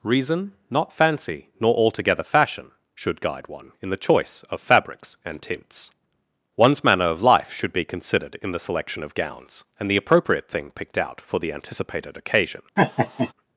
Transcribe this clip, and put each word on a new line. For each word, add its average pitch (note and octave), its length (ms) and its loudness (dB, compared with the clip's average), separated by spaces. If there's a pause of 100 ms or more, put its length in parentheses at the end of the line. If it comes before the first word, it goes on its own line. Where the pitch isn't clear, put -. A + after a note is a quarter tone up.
Reason, C#3 500 -2 (180)
not D3 200 0
fancy, D3 680 0
nor A2+ 160 4
altogether G2+ 480 2
fashion, C3+ 480 0 (240)
should - 240 -4
guide C#2 280 -6
one C#2 240 -16 (100)
in F#2+ 80 -8
the F#2+ 80 -4
choice - 520 0
of F2+ 120 -8
fabrics - 640 0
and D#2 160 -10
tints. - 500 -10 (640)
One's C3 300 4
manner F#2 240 4
of E2 120 -4
life A2 300 4
should - 220 -6
be F2 100 -2
considered - 580 -4
in G2 100 -8
the E2+ 80 -6
selection - 440 -6
of D2 100 -12
gowns, C2+ 520 -10 (120)
and G2+ 120 -6
the G2 80 4
appropriate G2 500 2
thing C#2+ 260 -8
picked - 240 -8
out C#2 220 -6
for - 180 -6
the D#2+ 140 -4
anticipated - 640 -8
occasion. - 460 -2 (960)